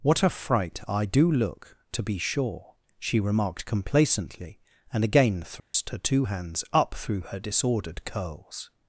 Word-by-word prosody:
'What 155 +7 +4
a 185 - +6
fright 105 - -1
I 105 +2 0
do 145 - +5
look, 120 -8 -2
to - - -2
be 105 - -3
sure!' 125 +6 -3 0.2
she 115 - 0
remarked 105 -3 -1
complacently, 110 - +1 0.3
and 110 - 0
again 110 - +4
thrust 85 - -3
her - - -6
two 135 0 +2
hands 90 -8 -3
up - - +3
through 100 -3 -4
her 95 - -6
disordered 105 -3 0
curls. 90 -9 -8
105 Hz, 155 wpm, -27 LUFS, 95-130 Hz, 0.3 s, a